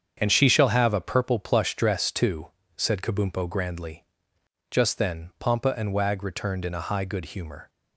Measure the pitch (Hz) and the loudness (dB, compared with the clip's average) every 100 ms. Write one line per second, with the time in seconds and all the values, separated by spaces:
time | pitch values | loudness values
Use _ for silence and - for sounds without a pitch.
0 | _ - 104 - 135 - 131 117 120 101 | _ -4 0 4 4 6 4 4 2 0
1 | - 127 - 117 - 117 101 - 110 98 | 0 0 2 -2 2 2 2 0 0 2
2 | - - 113 80 - _ _ - - 101 | -4 0 0 0 -10 _ _ -6 -2 -2
3 | - 101 98 92 87 95 90 87 82 80 | 0 0 0 -2 -2 -2 -4 -4 -8 -12
4 | _ _ _ _ _ _ _ - 117 - | _ _ _ _ _ _ _ 2 2 2
5 | 98 82 87 _ 123 120 135 123 107 98 | -2 -2 -10 _ 0 2 0 -2 -2 0
6 | 101 101 98 - 101 95 90 87 - 101 | 0 0 -4 -4 -4 -2 -4 -4 -2 -2
7 | 98 95 85 98 80 76 - _ _ | -2 -4 -6 -8 -8 -12 -18 _ _